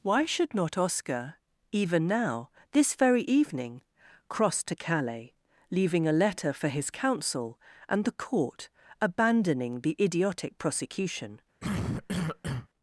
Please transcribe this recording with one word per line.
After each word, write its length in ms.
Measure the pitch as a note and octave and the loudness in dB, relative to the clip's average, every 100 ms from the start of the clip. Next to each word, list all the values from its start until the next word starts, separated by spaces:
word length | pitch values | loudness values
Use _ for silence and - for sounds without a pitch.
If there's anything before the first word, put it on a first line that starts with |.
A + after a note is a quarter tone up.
Why 220 | G3 A3 | 2 0
should 300 | D#4+ - E4+ | 0 0 0
not 240 | G#3 E3 - | 0 -2 0
Oscar 560 | F3+ - - B2 B2+ - _ _ _ | 0 -2 -4 -6 -6 -16 _ _ _
even 360 | G#3 F#3+ F3 E3 | -2 2 2 2
now, 420 | A3 G#3+ A#2 B2 _ _ | 0 0 -4 -8 _ _
this 240 | C#4+ C#4+ | 2 2
very 260 | - C4 B3 | 4 4 4
evening, 600 | - C4+ D4 C3 A#2+ A#2+ _ _ - - _ | 4 2 2 -2 -8 -12 _ _ -20 -20 _
cross 340 | - G#3+ - | 2 2 2
to 120 | - | -4
Calais, 600 | E3+ - E3 B2 A#2 A#2 _ _ _ _ | -8 -2 0 0 -6 -14 _ _ _ _
leaving 380 | F3+ F#3 E3+ D#3+ | 0 2 4 4
a 60 | |
letter 400 | D#3 G#3 F3+ D#3 | 4 2 0 -4
for 160 | C3+ D3+ | -2 -2
his 200 | C#3 - | -2 -6
counsel 720 | - C4+ A3 - C3+ A#2 A2+ - - - | -2 -2 -2 -2 -4 -6 -12 -20 -20 -2
and 160 | G3+ | 0
the 140 | A3 - | 0 -4
court 520 | - A3+ C3 - - _ - - | -2 0 0 -4 -20 _ -20 -2
abandoning 840 | G#3+ - A3+ A#3 F#3 C3 B2 B2 | -2 2 4 4 2 0 -2 -2
the 140 | D3+ D#3+ | -4 2
idiotic 580 | G3+ E3+ G3 F3+ - _ | 2 2 0 -2 -10 _
prosecution. 840 | - - B2+ - F#3 - G#2+ G#2 _ _ - - - - - F3+ D#3+ - D#3 B2+ - _ | -4 -2 -6 -4 -6 -6 -10 -14 _ _ -4 -4 -4 -6 -4 -4 -4 -4 -6 -6 -10 _